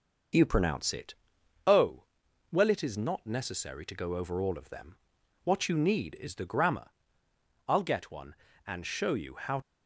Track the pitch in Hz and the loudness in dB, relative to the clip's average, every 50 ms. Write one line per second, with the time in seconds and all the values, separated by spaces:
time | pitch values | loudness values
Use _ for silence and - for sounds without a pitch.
0 | _ _ _ _ _ _ - 165 156 - - 110 90 82 71 64 - - - 67 | _ _ _ _ _ _ 6 6 6 6 6 4 4 2 0 -2 -4 -6 -6 -6
1 | - - - _ _ _ _ _ _ _ _ _ _ - 202 190 127 82 65 - | -12 -14 -20 _ _ _ _ _ _ _ _ _ _ 6 6 6 6 4 0 -12
2 | _ _ _ _ _ _ _ _ _ _ - 165 208 220 208 - - 135 98 104 | _ _ _ _ _ _ _ _ _ _ 2 4 4 4 4 0 -2 -4 -2 -2
3 | 107 120 117 - _ 110 110 131 127 - 92 - - 76 67 71 78 - 95 - | -2 -2 -4 -4 _ -4 -4 -4 -4 -4 -8 -6 -8 -8 -8 -10 -10 -10 -6 -4
4 | 92 87 87 87 90 85 87 90 95 95 87 - - - - - - - 98 _ | -4 -2 -2 -2 -2 -2 -2 0 0 0 -2 -4 -8 -12 -14 -14 -14 -16 -20 _
5 | _ _ _ _ _ _ _ _ _ 175 190 190 - - 175 156 151 180 220 180 | _ _ _ _ _ _ _ _ _ 0 0 0 0 0 0 2 2 2 2 0
6 | 98 78 - - - - - - 95 87 - 123 165 180 139 78 - - _ _ | -2 -6 -10 -10 -12 -12 -8 -8 -8 -4 0 2 2 2 2 -2 -6 -14 _ _
7 | _ _ _ _ _ _ _ _ _ _ _ _ _ - 143 190 190 156 135 92 | _ _ _ _ _ _ _ _ _ _ _ _ _ 0 0 2 2 0 -2 -2
8 | - - - 73 69 73 - _ _ _ _ _ _ - 95 90 85 - - - | -4 -10 -14 -14 -14 -14 -18 _ _ _ _ _ _ -8 -8 -6 -6 -8 -4 -2
9 | 196 202 156 104 73 64 67 - - - 135 135 - _ _ _ _ | -2 0 0 -2 -4 -8 -10 -10 -6 -4 -4 -4 -4 _ _ _ _